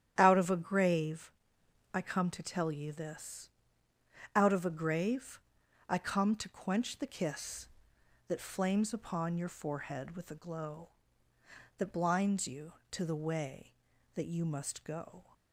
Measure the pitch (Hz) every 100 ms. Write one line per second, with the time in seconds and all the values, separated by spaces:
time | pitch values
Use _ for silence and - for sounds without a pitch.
0 | _ - 190 190 180 180 165 196 185 170
1 | 156 160 - _ _ _ _ _ _ 190
2 | - 190 180 - - - 160 147 151 147
3 | 160 156 - - - _ _ _ _ _
4 | _ - - 208 202 196 175 160 160 160
5 | 196 262 - - _ _ _ _ - 180
6 | - 196 202 214 - - - 202 247 -
7 | - - 165 - - - - - - _
8 | _ _ _ 180 - - 185 202 214 214
9 | - 175 165 170 175 - 156 147 - 139
10 | 139 175 - 151 175 160 156 151 165 _
11 | _ _ _ _ - - - - 190 170
12 | 170 180 202 196 - 135 156 - _ -
13 | 170 156 156 160 139 135 - _ _ _
14 | _ - 160 170 165 147 143 - - 156
15 | - 180 - _ _